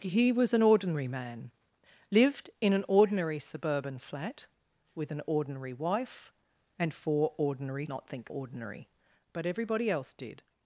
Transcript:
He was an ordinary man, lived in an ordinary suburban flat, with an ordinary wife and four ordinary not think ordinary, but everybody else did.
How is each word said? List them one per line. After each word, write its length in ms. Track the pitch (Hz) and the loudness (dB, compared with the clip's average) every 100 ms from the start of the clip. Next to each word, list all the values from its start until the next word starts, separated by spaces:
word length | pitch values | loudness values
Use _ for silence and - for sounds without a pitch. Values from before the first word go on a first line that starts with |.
He 280 | 190 190 247 | 0 2 4
was 220 | 240 247 | 4 4
an 80 | 226 | 6
ordinary 460 | 220 214 196 156 127 | 6 6 4 -2 -4
man, 440 | 131 123 117 123 _ _ _ _ _ _ | -6 -8 -10 -14 _ _ _ _ _ _
lived 400 | 208 269 277 - _ | 6 6 2 -16 _
in 140 | 208 | 2
an 120 | 196 196 | 2 4
ordinary 520 | 196 208 202 160 151 | 6 6 4 -2 -4
suburban 580 | - 143 156 143 139 131 | -8 -6 -2 -2 -2 -10
flat, 500 | - 143 175 - - _ _ _ _ | -10 -8 -8 -10 -20 _ _ _ _
with 160 | - 147 | -8 -6
an 100 | 147 | -6
ordinary 480 | - 151 139 135 131 | -2 -2 -2 -8 -10
wife 600 | 123 165 208 254 - - _ _ _ _ - | -4 -2 -2 -4 -12 -20 _ _ _ _ -4
and 160 | 165 | -4
four 400 | - - 151 151 - | -2 -2 2 0 0
ordinary 480 | 147 131 135 135 147 | -2 -2 -6 -8 -8
not 180 | 135 - | -10 -10
think 240 | 131 113 | -12 -8
ordinary, 600 | 139 131 123 110 - 120 _ _ _ _ | -10 -8 -10 -10 -12 -18 _ _ _ _
but 140 | 170 170 | -6 -4
everybody 440 | 180 226 220 233 | -4 -4 -2 0
else 220 | 160 127 | -2 -6
did. 300 | - 113 - _ _ | -12 -14 -14 _ _